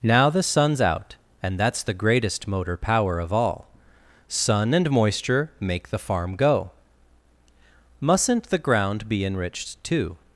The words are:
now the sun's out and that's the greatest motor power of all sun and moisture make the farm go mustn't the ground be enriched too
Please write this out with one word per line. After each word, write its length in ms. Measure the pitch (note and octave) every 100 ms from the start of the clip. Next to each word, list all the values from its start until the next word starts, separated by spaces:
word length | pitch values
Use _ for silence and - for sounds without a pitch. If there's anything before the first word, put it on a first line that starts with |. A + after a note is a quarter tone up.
now 260 | A2+ A#2+ C#3+
the 140 | F3+
sun's 380 | F3 D3+ D3 C#3
out 340 | G2+ E2 - - _ _
and 160 | F#2+ F#2
that's 240 | A2 -
the 100 | -
greatest 540 | F#2 G#2+ B2 G#2+ - -
motor 300 | F#2+ F2 F2
power 420 | - A2+ G2 E2+
of 120 | E2+
all 380 | G#2+ A2+ - - - _ _ _ _ _
sun 460 | - - G#2 G#2+
and 160 | D#3+ E3
moisture 640 | C3 G#2+ - - B2+ D#3 _
make 300 | F#2+ F2+ -
the 100 | -
farm 360 | - F#2 F2
go 360 | F#2+ C#3 B2 F#2 _ _ _ _ _ _ _ _ _ _ _ _ _
mustn't 500 | C#3+ F#3 - A#3+ -
the 80 | F3+
ground 500 | C#3+ A2+ G2 G#2 A2
be 160 | G#2
enriched 600 | G2 F#2+ F2+ - - -
too 340 | - E3 F2 E2+ _